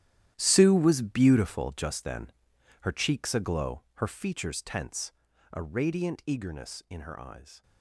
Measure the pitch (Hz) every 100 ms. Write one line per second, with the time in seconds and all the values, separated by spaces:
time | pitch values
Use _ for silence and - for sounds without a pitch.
0 | _ _ _ - - - 196 190 160 139
1 | 104 120 131 131 90 - 64 69 76 -
2 | 69 60 57 _ _ _ _ _ 98 -
3 | - 143 - 120 92 82 67 67 _ -
4 | 107 - 196 - 85 78 - 98 - -
5 | - _ _ _ _ 85 80 101 156 175
6 | 175 160 - 135 95 76 60 - _ 85
7 | 76 73 64 57 67 - _ _